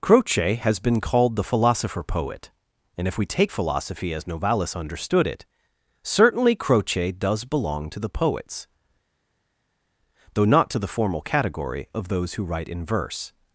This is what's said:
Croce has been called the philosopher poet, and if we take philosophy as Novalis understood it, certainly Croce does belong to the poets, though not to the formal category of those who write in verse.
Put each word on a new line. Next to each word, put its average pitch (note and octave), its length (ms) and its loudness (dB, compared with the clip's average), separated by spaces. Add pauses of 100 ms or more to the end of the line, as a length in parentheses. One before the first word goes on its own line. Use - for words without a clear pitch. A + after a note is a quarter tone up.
Croce A2+ 540 4
has A2+ 240 0
been A#2 200 2
called B2 360 2
the G2+ 80 0
philosopher A2+ 580 2
poet, - 480 -4 (480)
and F2 100 -2
if F#2 120 -4
we G#2 80 0
take - 260 0
philosophy E2 640 -4
as D#2 120 -6
Novalis F2+ 500 -2
understood F2 500 0
it, - 180 -6 (600)
certainly A#3+ 500 4
Croce F#2+ 600 0
does G#2 320 -2
belong D#2 440 -2
to - 120 -10
the G#2+ 100 -6
poets, - 580 -4 (1600)
though G#2 140 4
not C#3 240 4
to B2 80 -2
the G2 100 -2
formal F#2+ 320 -2
category D2+ 720 -4
of F2+ 160 -6
those F2+ 260 -2
who G#2+ 100 -4
write E2 260 -6
in E2+ 160 -6
verse. - 480 -6 (200)